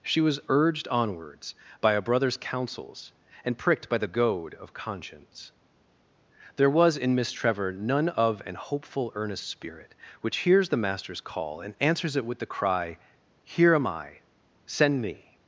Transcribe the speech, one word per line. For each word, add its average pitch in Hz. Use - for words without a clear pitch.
She -
was 151
urged 156
onwards 92
by 107
a 104
brother's 123
counsels, -
and 123
pricked -
by 120
the 104
goad 92
of -
conscience. -
There 139
was 160
in 127
Miss 123
Trevor 101
none 127
of 113
an 90
hopeful, 139
earnest 104
spirit -
which -
hears 185
the 135
Master's 98
call, 78
and 104
answers 151
it 127
with 117
the 113
cry, 90
"Here 170
am 139
I; 76
send 143
me!" 90